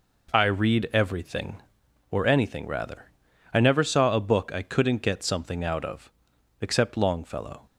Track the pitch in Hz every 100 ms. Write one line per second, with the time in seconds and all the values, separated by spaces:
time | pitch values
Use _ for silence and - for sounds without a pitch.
0 | _ _ _ 110 104 98 110 113 - 110
1 | 98 95 - - 98 98 _ _ _ _
2 | _ 98 95 139 107 - 71 67 57 -
3 | - _ _ _ _ 117 123 139 151 143
4 | 127 110 101 104 - 92 95 - 127 120
5 | 107 92 - 90 80 87 85 80 71 -
6 | - _ _ _ _ _ 101 - 113 -
7 | 98 85 - 67 53 - _